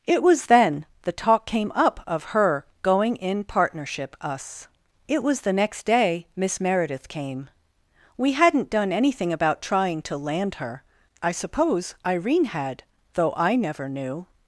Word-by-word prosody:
It 345 - +3
was 350 -4 +5
then 220 -12 +6 0.2
the 175 - -2
talk 225 +5 +3
came 215 -2 -2
up - - +3
of 160 -3 -4
her 175 -10 +3 0.2
going 200 +5 +3
in 190 +2 -3
partnership 155 -8 -2
us. 145 - -9 0.4
It 300 0 0
was 285 -2 +1
the 195 - 0
next 205 +3 -1
day 200 -7 +2
Miss 190 0 -2
Meredith 170 -8 -1
came. 135 -3 -8 0.7
We 265 +3 +2
hadn't 295 -4 +5
done 205 -4 0
anything 215 -7 +1
about 160 -2 +1
trying 190 -5 -1
to 150 - -6
land 160 +7 -3
her. 125 -2 -9 0.4
I 170 - 0
suppose 180 - -1
Irene 230 - +2
had, 140 - -6 0.3
though 170 -2 +1
I 175 +7 +2
never 150 - -2
knew. 135 +5 -7
185 Hz, 160 wpm, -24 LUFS, 155-225 Hz, 0.7 s, then